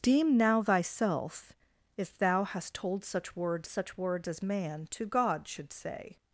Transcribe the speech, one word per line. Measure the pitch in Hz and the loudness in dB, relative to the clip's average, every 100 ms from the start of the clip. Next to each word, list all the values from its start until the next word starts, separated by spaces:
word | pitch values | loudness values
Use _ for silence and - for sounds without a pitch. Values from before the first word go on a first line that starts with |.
Deem | 247 277 320 | 6 6 6
now | 247 226 226 | 6 6 4
thyself | 214 185 175 - 214 147 139 - - - _ _ _ | 4 2 2 0 0 0 -4 -10 -20 -20 _ _ _
if | - 185 _ | -10 -10 _
thou | 190 185 | 2 2
hast | 196 180 - | 0 -6 -8
told | - 185 190 | -6 -4 -4
Such | - 185 - | -4 -6 -6
words | - 175 170 - | -4 -2 -2 -4
Such | - 185 - | -6 -6 -6
words | 185 180 170 | -4 -2 -4
as | 160 | -6
man | 196 202 165 156 160 | -4 -4 -4 -8 -10
to | - 220 | -8 -2
God | 247 240 156 - | 0 2 -2 -6
should | - 147 | -12 -14
say. | - - - - - _ | -12 -10 -10 -12 -18 _